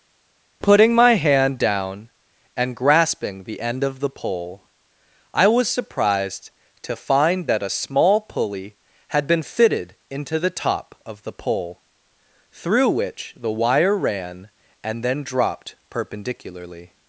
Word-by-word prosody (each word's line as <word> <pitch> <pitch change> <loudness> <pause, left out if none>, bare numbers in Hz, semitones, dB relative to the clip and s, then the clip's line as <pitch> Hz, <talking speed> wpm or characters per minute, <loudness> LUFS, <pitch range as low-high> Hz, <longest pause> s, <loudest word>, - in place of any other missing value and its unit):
Putting 215 +3 +7
my 240 0 +8
hand 135 - +3
down 100 +1 -2 0.5
and 125 0 -2
grasping 145 - +2
the 110 - -9
end 120 +3 -4
of 135 -1 -2
the 140 +1 -2
pole 95 -6 -8 0.7
I 200 - +6
was 235 +1 +3
surprised 100 - -2 0.3
to - - -5
find 165 +6 +1
that 105 - 0
a 100 - -4
small 180 +10 +2
pulley 100 - -6 0.3
had 145 -1 0
been 170 +1 +2
fitted 155 - +1
into 145 +3 -4
the 180 +3 0
top 180 - -4
of 105 -1 -13
the - - -8
pole, 85 -1 -5 0.7
through - - +1
which - - -4
the 115 - -4
wire 125 - +2
ran 95 - -5 0.3
and 110 +1 -5
then 130 +4 -2
dropped 130 -1 -3
perpendicularly. 90 -6 -9
125 Hz, 135 wpm, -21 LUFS, 100-160 Hz, 0.7 s, my